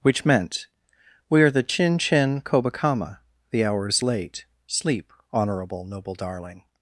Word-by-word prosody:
Which - - +3
meant: 430 0 +2 0.6
"We 155 -1 +7
are 150 - +7
the 135 -1 +3
Chin 170 +7 +1
chin 140 -4 +2
Kobakama; 135 -1 -1 0.3
the 115 - +2
hour 105 -2 -1
is 100 +5 +3
late; 115 -8 -4 0.2
sleep, 60 - -2 0.2
honorable 95 -4 -3
noble 95 -1 -10
darling!" 90 -1 -11
110 Hz, 140 wpm, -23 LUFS, 95-140 Hz, 0.6 s, We